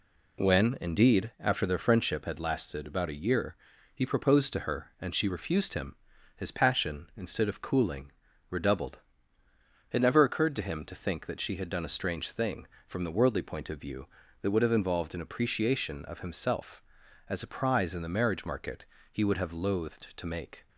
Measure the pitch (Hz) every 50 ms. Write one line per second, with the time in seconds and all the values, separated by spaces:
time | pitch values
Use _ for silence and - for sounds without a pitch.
0 | _ _ _ _ _ _ _ - - 95 92 92 104 117 131 - 80 87 82 87
1 | 113 131 117 95 95 117 _ _ 101 104 101 - 104 90 92 87 - - 117 117
2 | - - 90 73 - 85 78 76 80 80 78 - - - - 76 73 76 73 92
3 | 87 80 76 73 80 113 131 117 76 71 - _ - - - _ _ _ _ -
4 | 131 - - - - 135 139 147 139 - - 92 - - 73 69 - - _ _
5 | - 92 - - - 98 90 - - - 170 202 190 - - 82 69 71 - _
6 | _ _ - - - - _ - 101 - - - 131 127 131 - - 82 73 73
7 | 85 - - 113 92 - - - 110 104 - - - - - 135 120 87 71 67
8 | 67 71 _ _ _ _ _ _ _ _ 92 90 85 101 104 82 71 62 - -
9 | _ _ _ _ _ _ _ _ _ _ _ _ _ _ _ _ _ _ - 123
10 | 123 123 135 156 147 123 - - 156 160 139 135 92 101 82 78 78 - 80 -
11 | - 101 85 78 - - 80 - - - 98 92 95 87 95 87 82 80 - -
12 | - 90 85 80 - - - - 113 104 78 - - - - - _ _ - 90
13 | 90 82 85 101 123 127 107 92 - - - 78 73 - 80 73 - 71 65 65
14 | 67 _ - - - - _ _ - 101 101 110 120 113 117 110 95 92 87 87
15 | 82 82 - 87 80 - - - 120 117 - - 110 117 135 - - - 73 71
16 | - - 82 - - 90 82 - - 123 117 - - - - - _ _ _ -
17 | - - - - _ - 101 - - - - - 131 131 131 117 95 85 90 87
18 | 82 82 87 104 120 113 95 82 - 82 71 71 - - 64 - - _ _ -
19 | - _ _ - 104 101 98 87 92 80 82 82 90 101 98 90 82 78 - -
20 | - - - - - 85 82 85 73 - - - - _ _